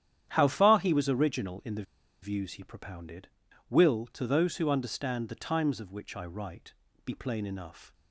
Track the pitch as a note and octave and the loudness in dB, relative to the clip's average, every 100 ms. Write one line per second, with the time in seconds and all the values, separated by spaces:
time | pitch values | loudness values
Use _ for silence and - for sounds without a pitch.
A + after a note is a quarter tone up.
0 | _ _ _ - C#3+ - G3+ G#3+ F#3 D3 | _ _ _ 2 2 6 6 6 4 2
1 | C#3 B2+ D3+ - F#2+ F#2 - G#2+ G2 _ | 2 2 2 0 -6 -6 -6 -6 -8 _
2 | _ _ G#2 G2+ F#2+ - - G2 F#2+ F2 | _ _ -4 -4 -4 -10 -14 -12 -10 -10
3 | E2 E2+ - _ _ - _ B2+ F3 A2 | -10 -14 -16 _ _ -20 _ 4 6 4
4 | A#2 - A#2 D3 F3 - D3+ C#3 A#2+ - | -4 -6 0 2 2 0 0 0 -2 -6
5 | C3 B2 A2+ - - E3 D3+ A2+ G2 G2+ | -4 -4 -6 -8 -4 0 0 -2 -6 -10
6 | - G#2 F2 F#2 G2 F2 - _ _ _ | -10 -10 -8 -8 -8 -10 -18 _ _ _
7 | - A2+ C3 A2+ G2+ G2 E2 - - _ | -8 -6 -4 -4 -4 -6 -8 -14 -20 _
8 | _ | _